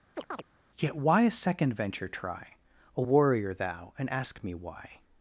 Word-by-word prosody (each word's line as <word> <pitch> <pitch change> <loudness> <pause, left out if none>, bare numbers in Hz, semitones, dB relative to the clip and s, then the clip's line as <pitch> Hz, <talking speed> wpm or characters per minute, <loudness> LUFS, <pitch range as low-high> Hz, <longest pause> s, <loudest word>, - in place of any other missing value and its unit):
'Yet 160 -4 -2
why 160 +9 +5
a 235 - +6
second 180 - +1
venture 105 -3 -5
try?' - - -9 0.4
'A - - 0
warrior 125 -7 +4
thou, 90 -2 -6
and 135 -2 -4
ask 130 -1 -3
me 90 -4 -7
why! 85 0 -14
130 Hz, 150 wpm, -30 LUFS, 95-155 Hz, 0.4 s, a